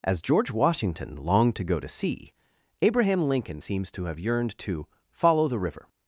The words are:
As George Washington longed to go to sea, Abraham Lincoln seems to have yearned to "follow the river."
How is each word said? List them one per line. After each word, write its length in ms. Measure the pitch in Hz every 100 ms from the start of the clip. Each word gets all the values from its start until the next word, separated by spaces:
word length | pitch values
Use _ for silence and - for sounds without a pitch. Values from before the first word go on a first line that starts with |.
As 180 | - 92
George 300 | - 165 240
Washington 640 | 110 147 165 101 80 -
longed 400 | 67 76 101 120 110
to 60 |
go 160 | 87 85
to 80 | -
sea, 460 | - 190 - - _ _ _ _ _
Abraham 480 | 202 233 202 190 147
Lincoln 320 | 135 - 76
seems 320 | - 98 95
to 140 | -
have 140 | 87 80
yearned 380 | 98 120 117 -
to 280 | - 82 73 _ _
"follow 380 | - 170 156 156
the 100 | 117
river." 300 | 87 - - _